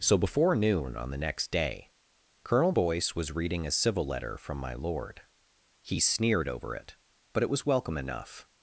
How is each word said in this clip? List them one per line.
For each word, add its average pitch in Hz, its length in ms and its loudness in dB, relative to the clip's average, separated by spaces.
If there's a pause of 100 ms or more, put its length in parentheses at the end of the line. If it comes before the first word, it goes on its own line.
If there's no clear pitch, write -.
So 104 140 6
before 151 380 4
noon 90 420 2
on 62 140 -4
the 69 60 -4
next - 340 -4
day, 67 400 -2 (520)
Colonel 151 280 4
Boyce 87 480 2
was 73 180 -2
reading 85 320 -2
a 73 40 -4
civil 95 360 0
letter 60 300 -4
from 73 200 -8
my 65 160 -6
lord. 71 500 -6 (600)
He 92 160 -4
sneered 104 480 2
over 62 260 -6
it, - 220 -10 (380)
but 113 100 0
it - 60 0
was - 180 -2
welcome 127 300 0
enough. 65 520 -8 (140)